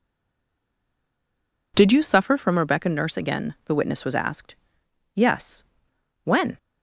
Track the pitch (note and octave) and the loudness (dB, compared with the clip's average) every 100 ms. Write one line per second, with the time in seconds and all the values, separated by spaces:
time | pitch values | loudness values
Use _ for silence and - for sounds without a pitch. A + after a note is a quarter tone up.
0 | _ _ _ _ _ _ _ _ _ _ | _ _ _ _ _ _ _ _ _ _
1 | _ _ _ _ _ _ _ - G3+ C4 | _ _ _ _ _ _ _ 4 6 4
2 | - F#3+ - C#4 - F3 D3+ D3+ F3+ D3+ | 4 2 2 -2 0 0 0 -2 -2 -4
3 | D#3+ - D#3 C#3+ D3 - - D3 - C#3+ | -4 -6 -6 -6 -6 -12 -4 -2 -2 -4
4 | C#3 C3 - - - - _ _ _ _ | -4 -4 -4 -8 -18 -20 _ _ _ _
5 | _ - A#3 - - - _ _ _ _ | _ 0 0 0 -10 -20 _ _ _ _
6 | _ _ - B3+ C#4+ - _ _ | _ _ -2 0 0 -8 _ _